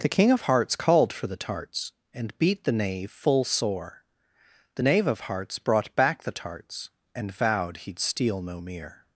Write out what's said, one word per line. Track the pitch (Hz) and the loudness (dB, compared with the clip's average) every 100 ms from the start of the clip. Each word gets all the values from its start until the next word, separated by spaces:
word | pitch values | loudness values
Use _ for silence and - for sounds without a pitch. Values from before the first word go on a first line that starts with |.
The | - | 2
King | - 220 | 4 4
of | 254 - | 4 4
Hearts | 127 110 | 2 2
called | - - 170 113 | 0 4 6 4
for | - 95 | -2 -8
the | 92 | -6
tarts, | - 95 76 - - _ _ | -6 -8 -8 -10 -10 _ _
And | 127 113 - | -10 -10 0
beat | 170 202 | 0 2
the | - | 0
Knave | 113 101 95 95 | 0 0 -4 -8
full | - 151 135 | -2 2 2
sore; | 127 - 110 92 85 - _ _ _ _ _ _ _ - | 2 -2 -2 -4 -8 -16 _ _ _ _ _ _ _ 0
The | |
Knave | 135 185 190 | 2 2 2
of | 110 | -2
Hearts | - 95 95 - | -4 -8 -6 -4
brought | - 110 - - | 2 2 2 2
back | 135 165 | 2 2
the | - - | -8 -8
tarts, | 87 85 - - - _ _ 123 | -12 -12 -14 -16 -16 _ _ -8
And | 104 | -8
vowed | 92 117 107 87 85 | 0 0 2 -2 -8
he'd | - 87 | -14 -8
steal | - - 120 95 | -6 0 0 0
no | 90 87 | -6 -8
mere. | 87 90 73 - _ | -8 -10 -12 -16 _